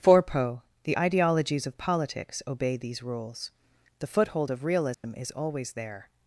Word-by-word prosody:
For 185 Hz, -1 st, +11 dB
poe 125 Hz, -7 st, -2 dB, 0.2 s
The 145 Hz, -, +1 dB
ideologies 165 Hz, -6 st, +3 dB
of 130 Hz, -, -9 dB
politics 170 Hz, -6 st, -2 dB
obey 130 Hz, -1 st, -1 dB
these 120 Hz, 0 st, -8 dB
rules. 115 Hz, -1 st, -7 dB, 0.5 s
The -, -, -5 dB
foothold 170 Hz, -9 st, +2 dB
of 130 Hz, +1 st, -4 dB
realism 140 Hz, -9 st, 0 dB
is 125 Hz, -1 st, -7 dB
always 145 Hz, -4 st, -4 dB
there. 110 Hz, -4 st, -10 dB
135 Hz, 155 wpm, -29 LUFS, 120-165 Hz, 0.5 s, For